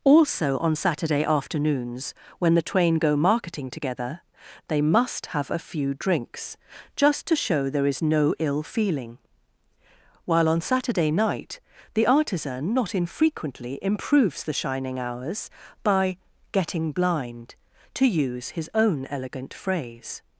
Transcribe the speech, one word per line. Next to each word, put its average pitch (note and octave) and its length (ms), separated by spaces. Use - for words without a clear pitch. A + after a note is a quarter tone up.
Also C4+ 580
on D#3+ 160
Saturday D3+ 480
afternoons, C#3 880
when E3 160
the E3 80
twain E3+ 380
go D3+ 160
marketing D3+ 560
together, B2+ 500
they D3+ 120
must E3+ 480
have D3 220
a E3+ 80
few C#3 380
drinks, - 600
just C#4+ 300
to D#4+ 100
show C#3 320
there C#3 200
is C#3 120
no D#3 380
ill D3 240
feeling; C#3+ 560
while E3 240
on E3 140
Saturday F#3 480
night E3 500
the A3 100
artisan F#3 680
not A#3 180
infrequently E3+ 880
improves G#3 600
the D3 100
shining C3 460
hours B2 500
by F#3+ 360
"getting E3 400
blind," C3 640
to C4+ 120
use C3+ 440
his D#3+ 240
own F#3+ 320
elegant C3 480
phrase. B2 680